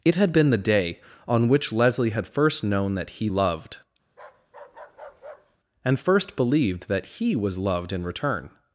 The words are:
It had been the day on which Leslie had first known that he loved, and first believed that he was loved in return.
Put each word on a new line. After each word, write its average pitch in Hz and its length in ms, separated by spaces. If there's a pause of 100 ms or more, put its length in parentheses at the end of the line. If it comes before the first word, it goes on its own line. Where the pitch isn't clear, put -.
It 165 120
had 185 160
been 156 180
the 120 80
day 98 420 (280)
on 117 200
which 143 240
Leslie 120 380
had 104 180
first 151 360
known 98 320
that 90 160
he 107 180
loved, 92 540 (2000)
and 131 160
first 190 380
believed 123 520
that 95 180
he 233 280
was 101 240
loved 90 340
in 90 120
return. 90 460 (240)